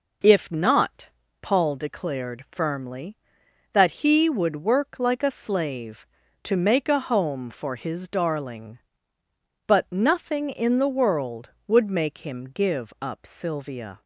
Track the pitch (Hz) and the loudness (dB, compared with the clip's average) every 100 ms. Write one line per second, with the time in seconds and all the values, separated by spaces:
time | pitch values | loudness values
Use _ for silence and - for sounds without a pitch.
0 | _ _ 208 202 - 156 175 277 135 - | _ _ 6 6 4 0 2 2 2 -4
1 | - _ _ _ - 196 160 139 147 - | -20 _ _ _ 0 2 2 0 -6 -6
2 | 175 135 123 117 - - 160 139 127 127 | -4 -4 -6 -10 -14 -4 -4 -4 -8 -10
3 | 170 - _ _ _ _ _ 202 180 - | -12 -14 _ _ _ _ _ 2 2 4
4 | 294 302 320 247 170 147 175 262 277 - | 2 4 4 2 -2 -2 0 0 -2 -2
5 | 247 247 277 - - 190 156 127 113 110 | -2 0 -2 -4 -4 -2 -2 -6 -8 -14
6 | - _ _ _ - 185 185 262 - 285 | -20 _ _ _ -2 0 4 2 2 -2
7 | 240 226 165 135 123 - 143 123 160 170 | 2 0 0 -4 -8 -8 -6 -6 -6 -8
8 | 185 196 170 156 135 113 110 120 _ _ | -4 -2 0 -2 -6 -10 -14 -18 _ _
9 | _ _ _ _ _ _ - 202 - 185 | _ _ _ _ _ _ 2 2 2 0
10 | 233 349 - 294 294 - 233 254 277 262 | 0 0 -2 -4 -4 -2 0 2 2 2
11 | 240 160 127 117 - _ - 226 208 190 | 2 0 -4 -8 -14 _ 4 4 4 -2
12 | 156 - 160 127 131 135 196 147 113 - | -2 -4 -10 -10 -10 -2 -2 -2 -6 -8
13 | 135 - - - 170 147 135 127 107 95 | -8 -8 -14 -8 -6 -6 -8 -10 -10 -12